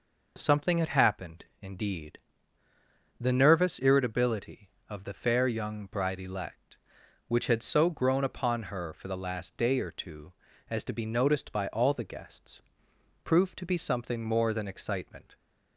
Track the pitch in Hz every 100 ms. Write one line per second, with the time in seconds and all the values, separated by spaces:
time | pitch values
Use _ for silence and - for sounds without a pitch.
0 | _ _ _ - - 147 - 170 165 143
1 | 117 - 87 85 - _ 98 95 104 90
2 | 76 - _ _ _ _ _ _ _ _
3 | _ _ 123 127 139 160 175 - 135 139
4 | 123 123 123 110 90 78 - _ _ 104
5 | 98 - 120 120 127 113 107 107 101 104
6 | 92 92 92 92 85 - _ - _ -
7 | - _ _ 120 - 113 - - 175 -
8 | 131 135 135 - 120 120 104 95 85 -
9 | 95 92 92 90 - - 117 135 90 -
10 | 92 76 78 _ _ _ _ 113 - 110
11 | 110 117 139 147 - 107 98 110 131 143
12 | 101 - - - - - _ _ _ _
13 | _ _ - 165 190 - 170 180 - 123
14 | - 117 113 113 113 107 101 - - 98
15 | - - - - _ _ _